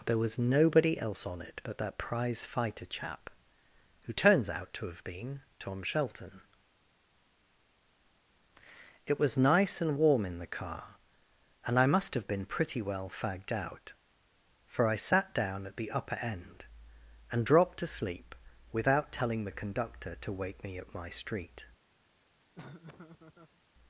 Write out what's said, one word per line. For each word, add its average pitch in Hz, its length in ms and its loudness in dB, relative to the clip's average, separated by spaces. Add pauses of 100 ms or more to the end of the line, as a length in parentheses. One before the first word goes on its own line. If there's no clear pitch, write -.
There 117 120 2
was 113 220 0
nobody 156 600 4
else 107 260 -4
on 90 160 -6
it - 220 -12
but - 160 -8
that 104 200 -4
prize 120 480 -4
fighter - 400 -4
chap, - 440 -10 (720)
who 117 100 -8
turns 160 360 6
out 87 260 -8
to - 100 -6
have 85 180 -10
been 113 380 -8 (180)
Tom 95 240 -8
Shelton. 98 580 -4 (2750)
It 143 140 0
was 143 180 4
nice 160 440 6
and 156 160 2
warm 139 280 6
in 87 140 -6
the 85 80 -8
car, - 480 -8 (680)
and 120 140 2
I 131 80 6
must 180 260 2
have 123 140 -4
been 98 180 -2
pretty - 360 -4
well 95 280 -4
fagged 95 420 -6
out, 92 420 -6 (720)
for - 220 2
I 110 80 2
sat - 400 2
down 98 320 -2
at - 100 -12
the 113 140 -6
upper 127 240 -4
end 98 520 -8 (640)
and 120 140 0
dropped 165 380 4
asleep - 540 -4 (360)
without 135 400 2
telling 113 340 -2
the 95 60 -6
conductor 104 640 -6
to - 160 -6
wake 95 340 -6
me 95 140 -8
at - 180 -14
my 87 140 -8
street. - 580 -8 (2250)